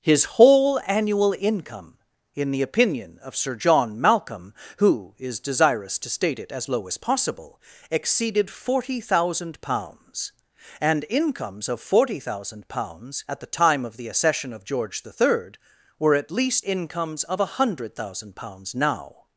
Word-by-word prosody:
His 150 -3 +6
whole 275 +3 +8
annual 205 0 +2
income, 165 - -4 0.4
in 145 -1 -3
the 135 0 0
opinion 220 - 0
of 130 -1 -13
Sir 130 -2 -1
John 120 -6 +3
Malcolm, 110 - +2 0.2
who 105 - +2
is 125 -4 -6
desirous 135 -8 +2
to - - -7
state - - -1
it - - -12
as - - -5
low - - -3
as 90 - -3
possible, 270 - -2 0.3
exceeded 210 -4 +1
forty 255 +2 -3
thousand 175 -6 -1
pounds; - - -6 0.5
and 150 -1 +1
incomes 240 - -2
of 120 -2 -3
forty 215 - +2
thousand 105 -3 -8
pounds 120 +12 -7
at 140 - -7
the - - -15
time 160 -6 +4
of 115 -2 -11
the 120 0 -10
accession 150 0 +1
of 110 -4 -14
George - - -4
the - - -16
Third - - +1 0.4
were 155 -1 +5
at 145 +2 -3
least 250 +4 +1
incomes 170 -5 -4
of 185 +3 -5
a 200 - -1
hundred 195 - -1
thousand 105 -2 -9
pounds 95 -2 -10
now. 150 +3 -2
155 Hz, 160 wpm, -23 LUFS, -, 0.5 s, whole